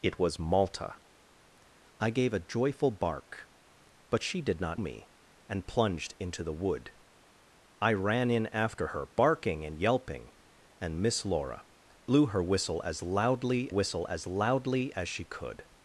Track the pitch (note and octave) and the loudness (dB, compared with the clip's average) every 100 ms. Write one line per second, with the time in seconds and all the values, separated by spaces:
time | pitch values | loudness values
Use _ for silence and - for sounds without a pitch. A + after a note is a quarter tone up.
0 | G#2+ - F2 D#2+ D#2+ F#2 F#2+ - - - | -2 2 0 0 2 4 2 0 -10 -10
1 | - - - - - - - - - - | -20 -20 -20 -20 -20 -20 -20 -20 -20 -4
2 | A2 A#2+ B2+ G2+ - A#2 C3+ C#3 C#3 G#2 | 0 2 0 0 -2 0 0 2 0 2
3 | F2 D2 - - - - - - - - | -2 -2 -8 -16 -16 -20 -20 -20 -20 -20
4 | - A2+ - F#3 B2+ E2+ E2+ E2 F2 A1 | -2 -2 0 -2 -2 -2 -2 -4 -6 -8
5 | - - - - - G2 - - G#2+ E2 | -16 -20 -20 -20 -6 -6 -2 2 2 0
6 | - - F#2 - E2 D#2 F#2+ D2 - - | -6 -8 -8 -6 -6 -2 0 -2 -6 -20
7 | - - - - - - - - A2+ G#2 | -20 -20 -20 -20 -20 -20 -20 -2 2 2
8 | G2 A#2+ B2 A#2 A2 G#2+ A2 - D2 D#2 | 2 2 4 2 2 0 -2 0 -4 -4
9 | C#2 - C3+ D#3+ G#2 D#2 D#2 D#2 G2+ B2+ | -2 4 4 4 -2 -2 -6 0 2 2
10 | - B1+ A#1 - - - - - F2 D#2+ | 0 -10 -12 -20 -20 -20 -20 -8 -4 0
11 | A2 - G2+ E2 C2+ A#1 - - - - | 0 0 0 -2 -2 -8 -14 -20 -20 -16
12 | - C#3 D3 G2 F2 F#2+ - E2 E2+ D#2+ | 2 4 4 2 2 2 2 -2 -2 -4
13 | F2 G2 A#2 C3 B2 B2+ B2+ G2 F#2+ - | -2 2 2 2 0 0 0 0 0 -2
14 | - F2 - F#2+ A2 C3 C3 C3 C3 - | -4 -4 -4 0 2 2 0 0 -2 -4
15 | F2 - E2+ - B1+ - - - | -4 -6 -10 -8 -8 -10 -16 -20